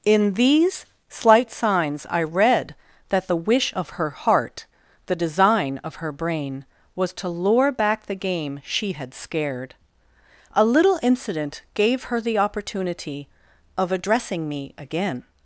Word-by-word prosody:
In 210 -1 +4
these 300 - +4 0.2
slight 225 +1 +5
signs 175 - 0
I 170 - 0
read 195 +10 +2 0.3
that 190 -1 0
the 180 - +1
wish 230 +11 +2
of - - -5
her - - -3
heart, - - 0 0.4
the 180 - -1
design 170 -3 +2
of 160 - -9
her 160 -1 -6
brain, 145 -3 -5 0.3
was 185 -1 -2
to 185 -1 -6
lure 210 +11 +3
back 215 -3 0
the 200 - -5
game 170 -7 -4
she 200 +3 -2
had 130 -5 -11
scared. 135 -6 -5 0.8
A 215 +2 +5
little 325 - +5
incident 205 - -1
gave 235 +5 +1
her 240 -1 -2
the 230 -1 -2
opportunity 185 -8 -3 0.5
of 190 -1 0
addressing 190 -3 -1
me 140 -2 -8
again. 155 -1 -4
190 Hz, 145 wpm, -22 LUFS, 155-220 Hz, 0.8 s, slight